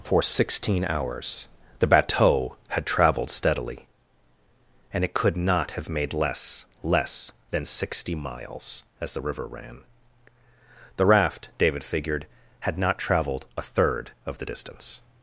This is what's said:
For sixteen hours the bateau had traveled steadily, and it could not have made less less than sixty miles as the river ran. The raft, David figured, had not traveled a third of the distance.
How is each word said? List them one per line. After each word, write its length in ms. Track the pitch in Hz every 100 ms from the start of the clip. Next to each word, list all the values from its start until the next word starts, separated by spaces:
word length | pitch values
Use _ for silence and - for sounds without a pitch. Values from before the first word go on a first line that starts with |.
For 220 | - 92
sixteen 640 | - - 113 - - 92
hours 640 | 87 78 64 60 - - - - - -
the 80 | 82
bateau 680 | 80 - - 101 69 64 - _
had 160 | -
traveled 440 | 76 - 80 65 62
steadily, 600 | - 80 76 60 60 - _ _ _ _ _ _ _ _ _ _
and 100 | 98
it 100 | 90
could 220 | - 104
not 360 | 87 90 90 76
have 180 | - 78
made 240 | 78 71
less 520 | 78 76 - - - - _
less 500 | 82 85 - - - - _
than 140 | 82
sixty 500 | 71 - - - -
miles 720 | 80 71 60 53 - - - - _
as 120 | 80
the 80 | -
river 240 | 71 71
ran. 360 | 58 58 - 58 _ _ _ _ - _ _ _ _ - -
The 100 | -
raft, 440 | 95 104 82 - - -
David 260 | 85 71
figured, 440 | - - 76 76 - _ _ _
had 180 | - 85
not 180 | 92 -
traveled 480 | - 87 73 65 - -
a 40 |
third 500 | - - 82 60 58 -
of 120 | - -
the 80 |
distance. 560 | - - - - - - _ _